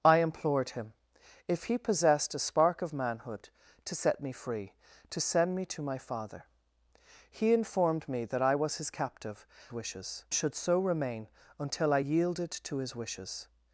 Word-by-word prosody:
I 160 +1 +11
implored 155 -5 +1
him, 110 -3 -9 0.5
if 170 -1 -1
he 235 - +1
possessed 170 -11 +4
a 145 - -4
spark 165 +5 +4
of 175 -3 -3
manhood, 120 -6 -5 0.4
to - - -5
set - - +1
me 140 -2 -6
free, 110 -6 -7 0.4
to - - -2
send 175 +2 +3
me 185 0 -3
to 170 - -7
my 135 -2 -3
father. 115 -5 -8 0.8
He 220 +1 +3
informed 175 -9 +2
me 125 -3 -2
that 125 +2 -2
I 135 +1 +5
was 150 0 0
his 155 - -3
captive 110 -7 -7 0.3
wishes 110 -5 -7
should 150 -3 +2
so 175 0 +3
remain 135 - -1 0.3
until 145 +1 +1
I 140 - +5
yielded 170 +4 +1
to 140 - -5
his 135 -1 -5
wishes. 110 -5 -7
145 Hz, 165 wpm, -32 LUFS, 125-170 Hz, 0.8 s, I